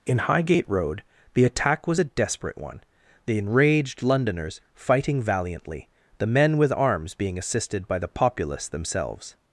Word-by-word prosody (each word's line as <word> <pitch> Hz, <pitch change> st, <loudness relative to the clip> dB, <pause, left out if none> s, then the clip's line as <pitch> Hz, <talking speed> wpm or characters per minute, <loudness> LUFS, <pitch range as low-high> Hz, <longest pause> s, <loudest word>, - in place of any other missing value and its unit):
In 130 Hz, -, +2 dB
Highgate 170 Hz, +7 st, +2 dB
Road 95 Hz, -3 st, -2 dB, 0.3 s
the 125 Hz, -, +7 dB
attack 145 Hz, +5 st, +1 dB
was 170 Hz, +2 st, +2 dB
a 185 Hz, -, +4 dB
desperate 145 Hz, -, -3 dB
one, -, -, -13 dB, 0.4 s
the 115 Hz, -, -1 dB
enraged 135 Hz, +7 st, +3 dB
Londoners 120 Hz, -11 st, -1 dB
fighting 140 Hz, +1 st, +1 dB
valiantly, 90 Hz, -6 st, -4 dB, 0.3 s
the 100 Hz, -, -1 dB
men 150 Hz, +6 st, +4 dB
with 150 Hz, -2 st, +4 dB
arms 95 Hz, -10 st, 0 dB
being 95 Hz, -3 st, -4 dB
assisted 100 Hz, 0 st, -3 dB
by 95 Hz, -, -2 dB
the 85 Hz, -, -5 dB
populace -, -, -2 dB
themselves. -, -, -6 dB
125 Hz, 150 wpm, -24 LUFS, 100-145 Hz, 0.4 s, the